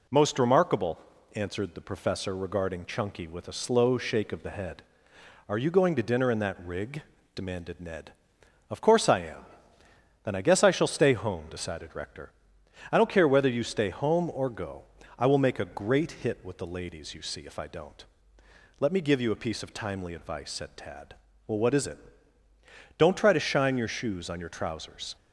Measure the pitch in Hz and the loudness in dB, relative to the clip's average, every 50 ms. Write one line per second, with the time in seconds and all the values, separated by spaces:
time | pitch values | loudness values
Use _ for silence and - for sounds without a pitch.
0 | _ _ 123 143 151 - - - 127 120 127 151 180 - - 104 98 85 78 - | _ _ 4 4 4 4 4 2 4 6 6 6 6 4 0 0 0 -4 -4 -6
1 | - - _ _ _ _ - 110 104 92 - - 101 90 - 87 - - 101 - | -14 -20 _ _ _ _ -6 -6 -4 -4 -4 -6 -6 -6 -6 -14 -10 -10 -12 -2
2 | - 110 92 - - 104 95 95 95 90 92 101 95 95 92 87 90 - - - | -2 -2 -2 -2 -4 -6 -4 -4 -6 -2 -2 -2 -2 -2 -4 -6 -10 -8 -4 -4
3 | - 101 - - 90 80 82 87 - - - - - - 123 120 120 123 127 120 | -4 -4 -6 -10 -12 -10 -10 -12 -12 -10 -10 -10 -4 0 2 4 4 4 2 0
4 | - - - 110 104 - 95 85 - 85 82 101 95 82 - - - _ _ _ | -2 -2 -2 -2 -2 -2 -8 -10 -10 -10 -8 -8 -8 -8 -10 -14 -20 _ _ _
5 | _ _ _ - - - - - _ - 104 110 127 170 165 196 185 180 165 131 | _ _ _ -20 -20 -20 -20 -20 _ -4 -2 0 0 2 4 4 4 4 2 0
6 | 107 113 120 123 131 127 117 107 104 98 90 - 87 90 87 90 104 131 147 156 | 0 0 0 2 2 2 2 0 0 -2 -4 -6 -10 -8 -6 -6 -6 -6 -10 -14
7 | - _ _ _ _ _ _ - 98 92 90 90 85 87 85 - 87 85 82 76 | -14 _ _ _ _ _ _ -8 -6 -6 -6 -8 -8 -12 -12 -12 -10 -12 -12 -12
8 | - - - _ _ _ _ _ _ _ _ _ _ _ 110 - - 214 226 214 | -14 -16 -20 _ _ _ _ _ _ _ _ _ _ _ -10 2 6 6 6 6
9 | - - 120 95 85 80 73 71 - - - - _ _ _ _ _ _ _ _ | 6 4 4 4 2 -8 -12 -16 -18 -20 -20 -20 _ _ _ _ _ _ _ _
10 | _ _ _ _ _ 110 98 95 98 156 185 - - 196 170 - 165 143 - - | _ _ _ _ _ -6 -6 -2 2 2 4 6 6 4 4 4 0 -2 2 4
11 | 160 139 127 98 95 110 95 80 76 78 80 - - - 82 80 82 78 - 76 | 4 4 4 2 0 -4 -6 -6 -10 -14 -12 -10 -8 -8 -8 -10 -12 -12 -10 -12
12 | 73 - _ - 71 - _ _ _ _ _ _ _ _ _ - - - - 180 | -12 -10 _ -18 -18 -18 _ _ _ _ _ _ _ _ _ -20 -8 0 2 4
13 | 220 214 - 196 170 147 131 139 135 135 120 120 110 - - - 107 95 85 - | 4 4 6 6 6 8 6 6 4 4 0 0 -4 -2 -2 -2 -2 -2 -2 -4
14 | 143 147 165 175 175 160 - 135 135 131 113 95 87 73 69 71 - _ _ - | -2 0 0 0 0 -2 -4 -4 -4 -4 -4 -8 -10 -10 -10 -16 -18 _ _ -20
15 | - - - - 120 135 143 139 135 127 - - 104 90 - - 101 107 131 143 | -20 -20 -4 0 2 4 4 6 4 2 2 0 -6 -6 -6 -8 -2 2 2 2
16 | 170 - - - - 123 104 - - 92 90 - 95 85 87 90 90 87 85 78 | 2 -2 -8 -4 -4 -4 -4 -4 -10 -16 -10 -10 -10 -8 -6 -8 -8 -8 -10 -12
17 | 71 - - 82 - - - 90 71 71 - - 78 73 - 87 76 71 - - | -14 -14 -14 -12 -10 -10 -10 -12 -12 -12 -10 -10 -10 -10 -10 -14 -14 -14 -18 -20
18 | - _ _ _ _ _ _ - _ _ - - - _ _ _ 135 147 180 196 | -20 _ _ _ _ _ _ -20 _ _ -20 -20 -20 _ _ _ 0 0 0 0
19 | 156 143 143 127 123 113 101 - - 120 104 - - 85 - - 117 101 98 98 | 4 4 2 4 4 0 0 0 -2 -4 -4 -4 -8 -10 -10 -6 -6 -4 -4 -4
20 | 92 85 85 78 - - 80 73 69 - - - 85 71 - - - 80 71 71 | -6 -8 -10 -10 -8 -8 -8 -8 -8 -10 -10 -10 -10 -12 -14 -18 -16 -16 -16 -16
21 | 71 _ - - _ _ _ _ _ - 110 104 113 123 135 143 - 87 73 - | -18 _ -20 -20 _ _ _ _ _ -6 -2 0 2 2 2 2 0 -2 -10 -12
22 | - - _ _ _ _ _ _ _ _ _ _ _ - - - - _ _ - | -18 -20 _ _ _ _ _ _ _ _ _ _ _ -20 -20 -20 -20 _ _ 4
23 | 156 175 190 - - 214 185 147 - - - 147 135 135 131 127 113 104 - - | 4 4 6 6 4 4 4 4 0 0 0 2 2 2 0 0 -2 -4 -4 -6
24 | - 113 98 87 85 - 87 87 87 82 - - 104 85 80 78 - - - - | -4 -4 -6 -6 -6 -8 -8 -8 -8 -10 -8 -6 -6 -6 -6 -8 -12 -16 -14 -14
25 | - - - _ _ _ | -12 -12 -14 _ _ _